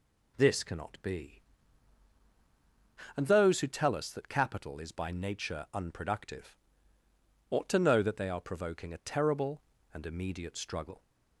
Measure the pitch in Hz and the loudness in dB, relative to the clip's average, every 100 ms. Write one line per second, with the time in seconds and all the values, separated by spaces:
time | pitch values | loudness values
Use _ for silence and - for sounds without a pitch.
0 | _ _ _ - 135 - - 85 76 - | _ _ _ 4 4 4 -6 -8 -8 -10
1 | 98 90 69 - _ _ _ _ _ _ | -6 -6 -8 -18 _ _ _ _ _ _
2 | _ _ _ _ _ _ _ _ _ - | _ _ _ _ _ _ _ _ _ -20
3 | - - 139 208 196 175 135 - 147 90 | -10 -4 6 8 8 6 -2 2 2 2
4 | - - - 139 131 - 78 71 80 - | -6 -10 -4 0 0 -2 -8 -10 -10 -6
5 | 82 90 98 101 - 80 - 101 87 - | -4 -4 -4 -6 -6 -8 -6 -6 -6 -6
6 | 90 104 - - - _ _ _ _ _ | -4 -4 -6 -14 -14 _ _ _ _ _
7 | _ _ _ _ _ 127 - 190 170 117 | _ _ _ _ _ -4 2 4 6 6
8 | 104 - 98 87 - 85 85 82 85 82 | 4 0 -4 -4 -6 -6 -6 -6 -10 -10
9 | - 143 151 143 139 151 _ _ _ 82 | -6 0 0 0 -2 -6 _ _ _ -10
10 | 78 85 95 90 82 - - 87 78 - | -8 -4 -4 -6 -8 -10 -6 -6 -8 -14
11 | _ _ _ _ | _ _ _ _